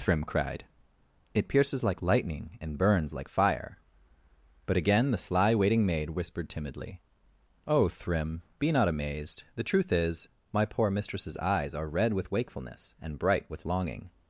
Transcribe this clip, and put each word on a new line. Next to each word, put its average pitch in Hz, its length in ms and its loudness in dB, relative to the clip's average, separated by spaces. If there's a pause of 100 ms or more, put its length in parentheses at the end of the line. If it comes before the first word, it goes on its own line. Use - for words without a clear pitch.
Thrym 80 220 2
cried. 69 420 -2 (680)
"It - 160 0
pierces 135 340 2
like 98 180 0
lightning 87 600 0
and 76 160 -6
burns 90 340 4
like 69 160 -8
fire." - 520 0 (840)
But 92 120 2
again 101 340 4
the 107 80 2
sly 101 380 2
waiting 107 280 4
maid 80 260 0
whispered 85 380 -4
timidly, 71 540 -8 (640)
"Oh, 143 220 4
Thrym, 82 540 -2 (180)
be 147 100 0
not 131 160 4
amazed! 73 560 -4 (120)
The 113 100 -6
truth 190 300 0
is, 85 340 0 (240)
my 107 140 2
poor 107 240 0
mistress's 98 480 -4
eyes 85 360 -2
are 76 140 -6
red 95 240 2
with 95 180 -4
wakefulness - 720 -6
and 76 180 -6
bright 90 320 0
with 78 140 -10
longing. 87 460 -4 (200)